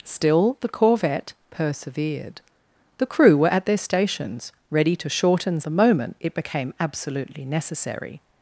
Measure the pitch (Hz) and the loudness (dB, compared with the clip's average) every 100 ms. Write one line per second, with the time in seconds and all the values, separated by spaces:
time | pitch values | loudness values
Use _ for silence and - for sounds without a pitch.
0 | - - 156 160 214 269 240 - 220 233 | -16 -2 2 4 2 -2 -8 2 2 2
1 | 156 147 - - _ - 156 143 - 127 | 0 -4 -8 -20 _ -4 -4 -4 -10 -6
2 | 151 139 113 - _ _ _ _ _ - | -6 -6 -10 -16 _ _ _ _ _ -6
3 | 262 - 269 147 160 185 190 208 - 180 | -4 6 8 8 4 2 0 -4 0 0
4 | 196 - 127 117 - _ _ 156 156 175 | 0 -4 -8 -10 -14 _ _ 0 2 0
5 | 147 - 180 180 - 165 151 165 233 175 | -4 0 2 2 0 -4 -2 2 4 4
6 | 110 - 160 - - 151 127 - 165 - | 0 -6 -6 -6 -6 -6 -6 -6 -6 -6
7 | - 135 131 - 135 156 - 156 127 110 | -8 -8 -8 -10 -4 -4 -4 -10 -8 -8
8 | - 151 _ _ | -10 -14 _ _